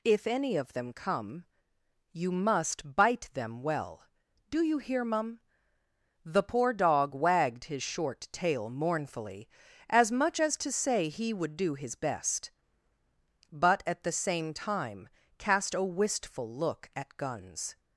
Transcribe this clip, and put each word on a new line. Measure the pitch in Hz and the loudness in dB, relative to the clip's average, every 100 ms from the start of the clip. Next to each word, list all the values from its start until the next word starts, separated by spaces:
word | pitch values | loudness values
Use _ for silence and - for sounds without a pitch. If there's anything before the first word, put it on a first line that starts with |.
If | 233 214 | 4 4
any | 220 254 277 170 | 4 -2 0 0
of | 131 | -2
them | 127 123 | -6 -6
come | - 196 151 104 156 - _ _ _ _ _ _ | -6 -4 -2 -4 -10 -14 _ _ _ _ _ _
you | 165 180 | -6 -2
must | 180 208 196 156 - 147 | 0 2 2 0 -6 -4
bite | 135 214 240 - | 4 4 4 -6
them | 135 113 117 | -8 -6 -4
well; | 143 147 90 80 _ _ _ _ _ | -2 -2 -4 -12 _ _ _ _ _
do | 311 | 0
you | 320 302 | 2 0
hear, | - 254 | -2 -2
Mum?" | 240 220 226 233 _ _ _ _ _ _ _ _ | 0 -2 -4 -10 _ _ _ _ _ _ _ _
The | 160 180 | 2 2
poor | 196 240 247 | 2 0 2
dog | 214 175 143 139 | 4 4 6 4
wagged | 139 165 180 139 120 | 2 4 4 2 0
his | - 139 | -8 -6
short | - - 151 117 - | -4 -2 -4 -4 -12
tail | - 175 135 107 | -2 0 0 -2
mournfully, | 131 160 165 143 - 107 95 - _ - - - | -2 0 0 -4 -8 -8 -12 -16 _ -20 -20 4
as | 233 226 | 4 6
much | 247 302 - | 4 2 2
as | 311 - | 0 0
to | 294 | -4
say | - 285 233 156 | -2 0 2 0
he | 151 226 | -2 -4
would | 208 156 151 | -2 -4 0
do | 185 | -2
his | 139 139 - | -2 -8 -4
best; | 151 110 - - - _ _ _ _ _ _ _ _ _ _ | -4 -2 -2 -4 -8 _ _ _ _ _ _ _ _ _ _
but | 151 175 196 - | 2 4 4 0
at | 175 | -4
the | 175 | -4
same | - - 170 160 | -2 -2 -2 -2
time | 147 - 202 127 98 107 _ _ _ | -6 -4 -2 -4 -8 -16 _ _ _
cast | - 196 - | 2 2 2
a | 175 | -2
wistful | 190 175 208 - - - 113 | -2 0 0 0 -6 -8 -8
look | 120 160 107 - - | -2 -2 -2 -10 -10
at | 135 - | -10 -6
guns. | 135 117 92 78 - - _ | -6 -6 -12 -10 -10 -12 _